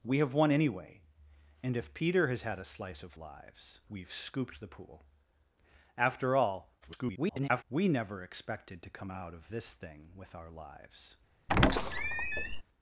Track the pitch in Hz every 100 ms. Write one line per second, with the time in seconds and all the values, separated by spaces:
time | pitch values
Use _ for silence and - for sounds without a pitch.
0 | 110 139 143 143 151 143 151 92 85 -
1 | - - - - - - 127 120 - -
2 | 165 180 143 117 110 92 95 - 98 90
3 | 90 80 78 71 - - - - _ 101
4 | 90 - - 135 123 - 101 - 92 76
5 | - _ _ _ _ _ _ - _ -
6 | 123 - 127 135 110 95 - _ - -
7 | 123 95 180 - 139 127 - 135 196 135
8 | 98 101 90 - - 107 - 92 95 -
9 | 98 92 87 85 82 113 - - 85 73
10 | 80 92 92 87 82 80 73 71 - -
11 | - - _ _ - - - - - 1017
12 | 960 880 906 906 880 880 - _